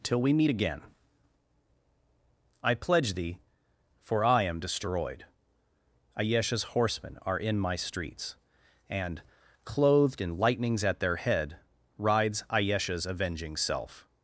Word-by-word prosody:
Till 120 0 +1
we 135 +3 +4
meet 155 -1 +5
again - - -1 1.8
I 120 - +4
pledge 145 - +2
thee, 90 0 -6 0.6
for 110 -2 0
I 125 -4 +6
am 85 -3 -3
destroyed. 90 0 -4 0.9
Ayesha's 115 0 0
horsemen 115 -2 -1
are 95 0 -1
in 110 0 -1
my 90 -2 -1
streets, 85 - -6 0.5
and, 90 -5 -4 0.4
clothed 145 -2 +4
in 85 -3 -4
lightnings 115 -1 +2
at 95 -2 +1
their 90 -2 +1
head, 80 -1 -1 0.4
rides 110 0 +2
Ayesha's 100 -5 +1
avenging 85 -4 -4
self. - - -3
105 Hz, 120 wpm, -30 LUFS, 90-120 Hz, 1.8 s, I